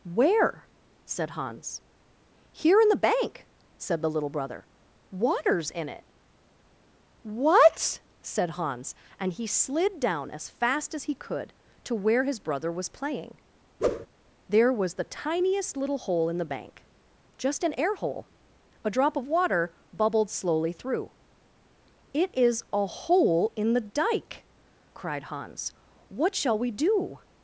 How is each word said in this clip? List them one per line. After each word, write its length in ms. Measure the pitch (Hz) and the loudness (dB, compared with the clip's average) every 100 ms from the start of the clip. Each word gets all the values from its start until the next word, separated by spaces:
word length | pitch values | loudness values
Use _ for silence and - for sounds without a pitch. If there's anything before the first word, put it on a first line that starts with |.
Where?" 640 | 175 180 294 440 - - - _ _ _ | -2 2 4 6 2 0 -20 _ _ _
said 260 | - - 151 | -10 -4 -4
Hans. 500 | 156 131 113 - - _ _ _ _ _ _ _ | -4 -8 -8 -12 -14 _ _ _ _ _ _ _
"Here 300 | - 311 403 | 0 4 6
in 80 | 440 | 6
the 220 | 226 233 | 4 2
bank," 360 | 508 - - - _ _ _ | 2 -2 -8 -20 _ _ _
said 240 | - 165 | -4 -2
the 80 | 160 | 0
little 220 | 156 147 | -2 -2
brother; 360 | 151 135 95 - _ _ _ _ | -4 -6 -10 -16 _ _ _ _
"water's 580 | 185 240 440 427 180 156 | 0 0 2 0 0 -2
in 200 | 170 151 | -6 -8
it." 160 | 107 _ _ _ _ _ _ _ _ _ _ _ _ | -10 _ _ _ _ _ _ _ _ _ _ _ _
"What!" 760 | 220 214 285 381 640 - - - _ _ | -10 0 4 8 8 6 -6 -6 _ _
said 280 | - - 175 | -6 -2 -2
Hans, 440 | 160 156 123 143 - - - | -2 -4 -4 -10 -16 -20 -6
and 140 | 190 | -6
he 120 | 170 | -4
slid 540 | 226 - - 294 381 370 | -4 -2 -2 0 -2 0
down 320 | 240 160 131 | -2 -2 -6
as 180 | - - | -12 -14
fast 460 | - 240 294 - | -4 -2 -2 -4
as 80 | 311 | -8
he 120 | - | -6
could 380 | 277 - 156 - _ _ _ | -8 -4 -6 -6 _ _ _
to 120 | - | -6
where 280 | 226 202 233 | -2 2 2
his 160 | 262 233 | 0 -4
brother 320 | - 139 160 | -4 -2 -2
was 180 | 170 185 | -4 -8
playing. 500 | - 285 233 - - _ _ _ _ 240 - - _ _ _ - | -8 -6 -6 -10 -18 _ _ _ _ -2 -2 -12 _ _ _ 0
There 240 | 208 240 | 2 4
was 220 | 240 185 | 2 -2
the 100 | - | -4
tiniest 720 | - - 294 349 370 392 381 277 | -8 -6 -4 0 0 0 -4 -6
little 220 | 277 277 | -4 -4
hole 300 | - 170 165 | -2 0 0
in 100 | 175 | -2
the 60 | |
bank. 420 | 160 131 104 - - _ _ _ _ - | -4 -6 -10 -20 -20 _ _ _ _ -4
Just 260 | 262 294 | -4 0
an 120 | 330 - | -2 0
air 160 | 339 | -2
hole. 340 | 415 160 - - _ _ _ _ _ | -2 -4 -6 -14 _ _ _ _ _
A 60 | 214 | -2
drop 280 | 214 285 294 | 2 2 0
of 100 | 254 | 0
water 480 | 330 359 185 170 - _ | 0 2 2 0 -6 _
bubbled 380 | 170 220 220 208 | 0 2 2 0
slowly 400 | - 180 160 165 | -2 0 2 0
through. 400 | 175 254 214 107 _ _ _ _ _ _ _ _ _ _ | -4 -4 -4 -4 _ _ _ _ _ _ _ _ _ _
"It 200 | 285 370 | -2 0
is 300 | 254 240 226 - | 4 4 2 -2
a 140 | 208 196 | -2 -2
hole 680 | - - 370 233 165 208 - | -6 2 4 6 4 2 0
in 160 | 220 | 0
the 80 | 240 | 0
dike!" 640 | 208 - 381 196 - - _ _ _ _ _ | 0 0 0 0 -4 -20 _ _ _ _ _
cried 320 | - 170 147 | -10 -6 -6
Hans. 480 | 139 147 104 64 - - _ _ _ | -6 -10 -8 -10 -12 -12 _ _ _
"What 240 | 196 339 | -2 -2
shall 240 | - 277 214 | 0 0 0
we 140 | 208 | -2
do?" 480 | 208 320 440 139 135 _ _ | 0 2 2 -2 -8 _ _